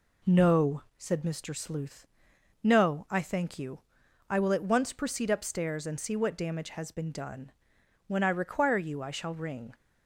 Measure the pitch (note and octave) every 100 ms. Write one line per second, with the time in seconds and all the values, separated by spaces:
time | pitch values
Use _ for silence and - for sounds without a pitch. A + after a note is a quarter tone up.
0 | _ _ - F3+ F3 E3 D3 D3 - _
1 | - E3+ E3 D#3 - D3+ - D#3 C#3 -
2 | - _ _ _ _ _ G#3+ A3+ F3+ D3
3 | - F#3+ D#3+ F#3 F3 - C3 C#3+ _ _
4 | _ _ _ G3 G3 G3 F#3+ A#3 C4 -
5 | C#4 - A3 G3+ - - D#3+ D#3 D3+ D3+
6 | - G#3+ A3 E3+ E3 E3 D3+ - D#3+ -
7 | D#3+ D3 C#3 C3 C#3+ _ _ _ _ _
8 | _ F#3+ F#3+ F3+ F3 - C#4+ A3 D#3+ D3
9 | C3+ C#3+ E3 D#3+ D#3+ B2+ A#2 A2 _ _